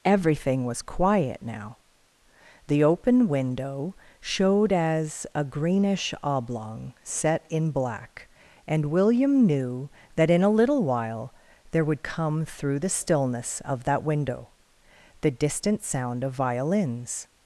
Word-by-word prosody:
Everything 155 -9 +2
was 120 0 -4
quiet 185 - +1
now. 110 0 -11 0.9
The 145 +1 +3
open 240 +11 +5
window 135 +4 -4 0.2
showed 200 +1 +2
as 160 -3 -1
a 150 - 0
greenish 180 +8 0
oblong 115 - -5
set 160 0 -1
in 160 -1 -1
black, 130 -7 -6 0.4
and 155 -1 0
William 240 - +5
knew 135 -4 -1 0.3
that 160 +1 +4
in 175 +1 +6
a 200 - +5
little 235 +5 +4
while 115 - -3 0.4
there 165 -1 +2
would 150 -4 -1
come 160 -1 -3
through 140 -1 -4
the 190 - -2
stillness 135 -10 0
of 135 -3 -5
that 140 +2 0
window 150 -5 -3 0.7
the 155 - +3
distant 150 - -1
sound 125 -3 -4
of 135 0 -3
violins. 125 - -2
150 Hz, 125 wpm, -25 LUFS, 130-180 Hz, 0.9 s, in